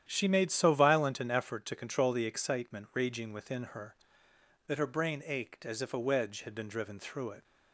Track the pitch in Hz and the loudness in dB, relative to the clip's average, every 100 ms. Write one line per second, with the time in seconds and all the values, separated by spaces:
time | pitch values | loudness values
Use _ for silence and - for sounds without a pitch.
0 | - - 196 190 185 - 175 143 143 156 | -6 0 4 4 2 4 4 8 8 8
1 | 139 127 120 123 - 113 - 131 120 - | 4 -2 0 0 0 -10 -8 -8 -2 2
2 | 127 123 113 - - 127 123 104 104 127 | 2 2 -2 -2 -2 -2 -4 -10 -6 -2
3 | 127 117 113 104 - 131 120 110 107 _ | -2 -2 -8 -10 -6 -8 -6 -12 -14 _
4 | _ _ _ _ _ _ - 143 139 139 | _ _ _ _ _ _ -6 -2 -2 0
5 | 165 147 156 139 113 - 127 110 127 131 | -2 -4 -6 -6 -6 -12 -8 -6 -4 -2
6 | 123 135 107 104 - 107 107 113 104 101 | 0 0 0 -8 -10 -10 -6 -6 -8 -10
7 | - 143 120 98 _ _ _ | -12 -8 -8 -10 _ _ _